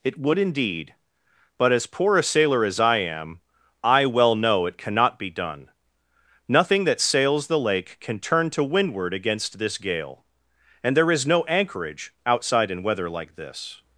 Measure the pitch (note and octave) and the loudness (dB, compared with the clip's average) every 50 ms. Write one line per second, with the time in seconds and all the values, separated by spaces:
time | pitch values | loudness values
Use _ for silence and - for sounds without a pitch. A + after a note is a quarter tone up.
0 | _ C3+ C3 - C3+ D3 E3 F#3+ G3+ F#3+ D3+ C#3 B2+ G#2 F2 D#2+ D2+ - _ _ | _ -4 -6 -2 -2 0 0 0 0 -2 -2 -2 -4 -4 -4 -6 -10 -12 _ _
1 | _ _ _ _ _ _ _ _ _ _ _ _ B2 B2 B2 A#2+ - - - - | _ _ _ _ _ _ _ _ _ _ _ _ 4 4 4 2 0 -4 -6 -2
2 | F3+ G#3 G3+ F3+ D3 - - D#3 D#3 D3 C3+ A#2+ A2 G2+ F2 G2 A2+ A#2 A#2 A2 | 0 2 2 2 2 2 2 4 4 4 4 2 2 0 2 2 4 4 4 2
3 | F#2 E2+ D#2 D#2+ D#2+ D#2+ E2 F2 _ _ _ _ _ _ _ _ - A#2 B2+ C#3 | 0 -4 -6 -8 -10 -12 -14 -18 _ _ _ _ _ _ _ _ 2 4 4 4
4 | C#3 C3+ A#2 B2 A#2+ A#2 A2+ G#2+ A2 A2+ G#2+ F#2+ F2 F2+ - - - A2 G#2 A2 | 4 2 4 4 4 4 4 2 2 2 2 2 0 -2 -6 -8 -10 -4 0 2
5 | A#2+ B2 - _ G2+ F#2+ E2 - F2+ E2 D2 C#2+ C2+ _ _ _ _ _ _ _ | 2 2 0 _ -12 -10 -8 -8 -8 -8 -10 -12 -18 _ _ _ _ _ _ _
6 | _ _ _ _ _ _ _ _ _ - B2 D3+ F3+ - G3 G3 G3 D#3+ A#2+ - | _ _ _ _ _ _ _ _ _ 2 2 2 4 4 0 0 2 0 0 0
7 | - - - C#3 C3+ C#3 D3 D3+ D3 - E3 D3+ B2 G#2+ G2 F#2 F2+ - - _ | -2 0 2 2 2 2 0 -2 -2 -2 -2 0 0 0 -2 -2 -4 -8 -20 _
8 | - - A2+ G2+ - - E3 E3 E3 D#3+ - - C#3+ C3+ D#3 G3 G3+ F3 A2 F#2+ | -10 -10 -10 -10 -4 -2 0 0 0 -2 -2 -2 -2 0 0 -2 -2 -2 -4 -6
9 | F2+ F2 F#2 G2 F#2 A2 G#2+ G#2+ - - - G2 A2 G#2 - - G2 F#2+ F2 E2 | -6 -4 -6 -4 -2 -2 -2 -2 -6 -10 -6 -6 -6 -6 -6 -6 -6 -6 -4 -4
10 | D2+ C#2 C2 _ _ _ _ _ _ _ _ _ _ _ _ _ - B2 C3+ D#3 | -6 -10 -14 _ _ _ _ _ _ _ _ _ _ _ _ _ -4 2 2 2
11 | E3 E3+ E3+ C#3+ B2+ C#3+ E3+ E3+ D#3+ - E3 F#3+ G3+ F#3 - F#2+ E2 D#2 D2 - | 4 4 2 0 2 2 0 0 0 0 -2 -2 -2 -2 -6 -10 -10 -10 -10 -14
12 | - - _ _ _ B2 A#2+ A#2+ - - B2+ A#2 A2 G2 F#2 F2+ F#2 G#2+ G#2+ F#2+ | -18 -18 _ _ _ 0 0 0 0 0 0 0 0 0 -4 -4 -2 -4 -2 -2
13 | F2 E2+ E2+ E2+ E2 D#2 _ - D#2 C2+ - - - - - - _ _ _ | -4 -6 -6 -8 -10 -12 _ -16 -16 -14 -14 -16 -16 -16 -18 -20 _ _ _